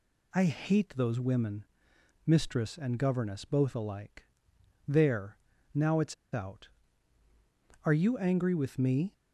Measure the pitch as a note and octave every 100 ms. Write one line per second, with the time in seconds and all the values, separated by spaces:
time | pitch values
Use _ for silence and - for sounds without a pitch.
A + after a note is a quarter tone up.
0 | _ _ _ F3+ F#3 - - G3+ G3 C3
1 | A#2+ A#2 B2+ B2+ A2+ G#2 - _ _ _
2 | _ _ - D#3+ - B2+ A2 - C3 A#2
3 | C3+ B2+ G#2+ G2 - C#3+ C3+ A#2+ G#2+ G2+
4 | G#2 - _ _ _ _ _ _ - C#3+
5 | D3+ A2+ G2 - _ _ _ C#3+ D#3 D#3+
6 | D#3 - _ B2 F#2+ G2 - _ _ _
7 | _ _ _ _ _ _ _ - E3 D3+
8 | G3+ B3+ F3+ F#3 F3+ F3 C3+ - C3 C3
9 | F#3 _ _